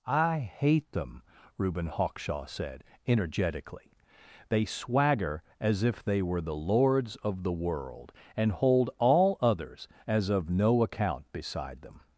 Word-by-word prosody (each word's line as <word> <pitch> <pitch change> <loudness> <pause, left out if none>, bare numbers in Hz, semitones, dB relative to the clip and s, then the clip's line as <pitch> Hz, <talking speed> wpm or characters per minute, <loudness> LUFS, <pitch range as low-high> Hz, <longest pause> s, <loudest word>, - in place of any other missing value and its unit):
"I 160 +2 +2
hate 145 - +1
them," - - -6 0.4
Reuben 90 -3 -2
Hawkshaw 80 - -4
said, - - -8 0.2
energetically. 105 -11 -2 0.6
"They 110 -1 +2
swagger 120 - +1 0.2
as 110 -1 +1
if 120 -6 0
they 100 -1 0
were 90 -1 -2
the 80 -1 -5
lords 115 - +2
of 95 -3 -4
the 90 -2 -1
world, 85 -7 -6 0.2
and 110 0 +2
hold 130 +3 +4
all 180 +11 +5
others 115 -3 0 0.2
as 110 -3 +1
of 95 -5 0
no 110 +6 +4
account 115 - -3
beside 65 -2 -7
them. - - -19
110 Hz, 140 wpm, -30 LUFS, 90-125 Hz, 0.6 s, all